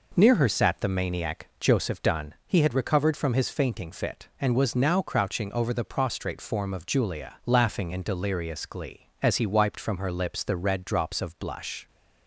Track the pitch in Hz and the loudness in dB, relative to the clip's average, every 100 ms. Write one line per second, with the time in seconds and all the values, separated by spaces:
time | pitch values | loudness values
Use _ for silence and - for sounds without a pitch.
0 | _ - 220 214 131 - 98 - 101 95 | _ 6 6 8 4 4 2 2 -2 0
1 | 92 87 80 85 - _ - 107 - 104 | 0 -2 -4 -6 -14 _ 2 4 2 -2
2 | - 80 76 - _ 180 147 120 - 151 | 0 0 -4 -12 _ 2 2 0 0 2
3 | 156 147 139 120 123 - 135 113 85 - | 2 0 0 0 0 -2 -2 -2 -10 -6
4 | 85 - - _ 135 120 135 123 139 185 | -8 -8 -20 _ 0 2 2 2 2 0
5 | - 123 98 - 98 120 117 117 107 - | 0 0 0 -2 -4 -2 -2 -2 -4 -2
6 | 131 - 95 82 - 110 98 95 - 139 | -2 -2 -6 -6 -4 -4 -2 -4 -2 0
7 | 110 78 69 - - 123 113 - 85 90 | 0 -4 -10 -10 2 2 2 0 -4 -4
8 | 90 90 98 92 82 78 - 92 80 - | -2 -2 -2 -2 -4 -6 -8 -8 -10 -12
9 | _ _ 127 - 107 107 107 - - 92 | _ _ 0 2 2 2 2 0 -4 -2
10 | 95 87 90 - - 90 98 95 90 98 | -2 -2 -4 -4 -4 -2 0 -2 0 -2
11 | 82 - 90 - 90 65 - - - _ | 0 -4 -6 -6 -8 -8 -10 -12 -14 _
12 | _ _ | _ _